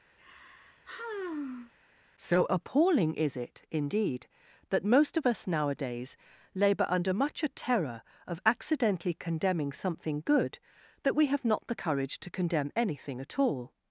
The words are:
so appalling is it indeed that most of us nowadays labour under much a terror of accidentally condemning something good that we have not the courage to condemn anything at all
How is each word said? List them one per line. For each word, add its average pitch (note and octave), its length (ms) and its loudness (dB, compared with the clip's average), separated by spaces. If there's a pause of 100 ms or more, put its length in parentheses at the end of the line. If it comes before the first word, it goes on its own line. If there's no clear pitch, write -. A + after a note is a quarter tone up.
(2250)
so F3 320 2
appalling A#3+ 680 2
is D3 220 0
it - 340 -8
indeed D3+ 560 0 (420)
that F3+ 140 0
most B3+ 340 4
of D#4 100 -2
us - 200 0
nowadays C#3 720 -2 (380)
labour G3 340 2
under F#3 240 0
much B3 320 -2
a D4+ 60 0
terror D3 540 -2 (240)
of E3 180 -6
accidentally G#3 680 2
condemning E3 600 -2
something D#3 520 -4
good G3+ 340 2 (440)
that C4 140 0
we D4 100 6
have C4+ 180 -2
not - 240 0
the A#3 80 -4
courage C#3+ 460 -2
to - 100 -10
condemn E3 460 0
anything D3 440 -2
at - 200 -6
all G#3 340 0 (160)